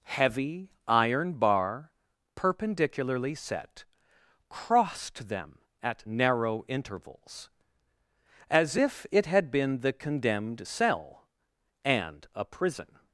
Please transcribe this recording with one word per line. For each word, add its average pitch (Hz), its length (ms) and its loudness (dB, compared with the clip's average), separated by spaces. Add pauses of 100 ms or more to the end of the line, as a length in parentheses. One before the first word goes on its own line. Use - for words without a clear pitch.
Heavy 139 680 -2 (160)
iron 120 460 4
bar, 110 600 2 (420)
perpendicularly 151 1000 -2
set, - 500 -10 (640)
crossed - 800 0
them 87 300 -8 (220)
at 113 260 -6
narrow 113 640 0
intervals, - 840 -10 (1000)
as 160 280 2
if 269 340 2
it 202 160 4
had 170 260 2
been 135 280 2
the 135 140 0
condemned 113 760 -2
cell 98 600 -2 (560)
and 87 520 -2
a 101 100 -6
prison. - 540 -6 (160)